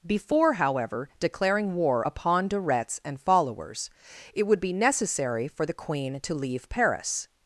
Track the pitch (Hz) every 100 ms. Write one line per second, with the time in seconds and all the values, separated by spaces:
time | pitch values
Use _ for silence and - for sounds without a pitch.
0 | 175 208 - 302 320 214 139 135 113 113
1 | 139 _ 170 - 190 202 208 175 160 120
2 | 131 - 175 180 190 202 175 123 117 -
3 | - 139 - 185 139 104 78 - - _
4 | - - - - 208 202 190 185 240 254
5 | 208 - 131 117 131 - 156 - - 147
6 | 135 139 - 151 135 127 - - 214 107
7 | - - - _